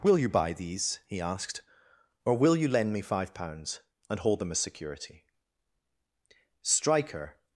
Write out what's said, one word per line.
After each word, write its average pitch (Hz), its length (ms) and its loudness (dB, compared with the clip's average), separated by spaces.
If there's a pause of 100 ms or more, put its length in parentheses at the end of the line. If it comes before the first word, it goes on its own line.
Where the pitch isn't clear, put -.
"Will 196 140 6
you 127 120 2
buy 85 220 2
these?" 87 540 -4
he 95 160 -6
asked. 90 400 -6 (640)
"Or 123 100 4
will 151 200 6
you 160 120 0
lend 113 240 2
me 104 100 -2
five 95 340 -4
pounds 78 460 -10 (280)
and 104 100 -4
hold 104 200 0
them 90 120 -4
as 80 60 -4
security?" - 680 -8 (1400)
Stryker 147 760 0 (160)